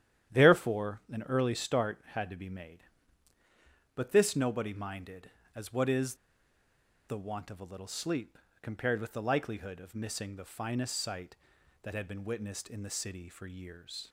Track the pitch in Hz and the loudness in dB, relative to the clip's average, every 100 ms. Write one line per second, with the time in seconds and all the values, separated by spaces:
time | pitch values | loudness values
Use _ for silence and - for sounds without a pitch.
0 | _ _ _ 113 147 180 120 104 104 107 | _ _ _ 10 12 10 4 -2 -2 -6
1 | - 113 110 131 123 117 - 131 107 107 | -8 -8 0 2 2 0 2 2 2 -2
2 | - 113 98 90 92 92 82 85 - _ | -6 -6 -4 -6 -8 -10 -12 -18 -20 _
3 | _ _ _ _ _ _ - _ _ - | _ _ _ _ _ _ -20 _ _ -6
4 | 104 202 202 143 127 117 107 104 101 98 | 4 6 6 2 2 0 -4 -4 -6 -6
5 | 92 92 - _ _ 117 104 120 131 131 | -10 -14 -18 _ _ -12 -4 0 4 4
6 | 131 - _ _ _ _ _ _ _ _ | 2 -4 _ _ _ _ _ _ _ _
7 | _ 110 98 104 - 95 92 95 95 - | _ -6 -4 -6 -8 -12 -10 -10 -8 -6
8 | 165 156 107 - _ _ - 107 123 113 | 0 -2 -2 -18 _ _ -10 -2 0 0
9 | 110 117 110 143 139 104 95 90 92 107 | -2 -2 2 2 0 -6 -8 -10 -10 -6
10 | 110 - 101 98 92 - 113 120 127 - | -6 -6 -6 -10 -12 -6 -2 0 -2 -2
11 | - 95 90 - _ _ _ _ 107 104 | -4 -6 -10 -18 _ _ _ _ -6 -6
12 | 92 98 98 113 104 95 - 110 101 - | -4 -6 -4 -4 -4 -6 -8 -8 -6 -4
13 | 104 92 87 - 95 92 90 87 85 - | -6 -8 -12 -12 -12 -10 -10 -12 -12 -12
14 | - | -10